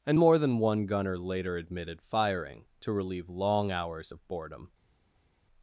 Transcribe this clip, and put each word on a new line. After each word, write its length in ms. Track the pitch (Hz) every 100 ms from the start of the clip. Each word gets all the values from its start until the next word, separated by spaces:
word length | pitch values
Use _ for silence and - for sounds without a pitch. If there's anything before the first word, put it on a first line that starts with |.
And 140 | - 156
more 220 | 165 160
than 200 | 147 117
one 280 | 110 107 101
gunner 320 | 101 95 90
later 380 | 90 92 92 87
admitted 440 | 85 90 82 82
firing 640 | _ 113 107 92 71 58 - _
to 120 | -
relieve 360 | 101 95 90 87
long 420 | 90 98 104 104
hours 420 | 90 85 82 -
of 140 | - _
boredom. 420 | 90 78 65 92 _ _ _ _ _ _ _ _ _